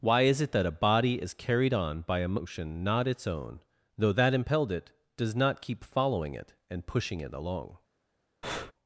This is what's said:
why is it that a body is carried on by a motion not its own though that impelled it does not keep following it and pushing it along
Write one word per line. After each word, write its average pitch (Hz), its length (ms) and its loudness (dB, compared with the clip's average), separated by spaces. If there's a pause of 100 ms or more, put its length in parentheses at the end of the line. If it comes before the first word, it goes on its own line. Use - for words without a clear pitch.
why 117 220 4
is 135 180 4
it 147 100 -2
that 95 140 2
a 85 60 0
body 113 500 2
is - 120 -6
carried 127 400 2
on 82 280 0
by 90 180 0
a 90 80 0
motion 85 560 -4
not 113 240 2
its 127 200 -4
own 69 340 -6 (360)
though 107 140 4
that 123 220 4
impelled 135 380 0
it 85 200 -4 (240)
does 113 200 -2
not 135 260 0
keep - 220 -8
following 104 500 0
it 52 220 -12 (140)
and 90 180 -8
pushing 95 340 -2
it 69 120 -8
along 78 440 -6 (1080)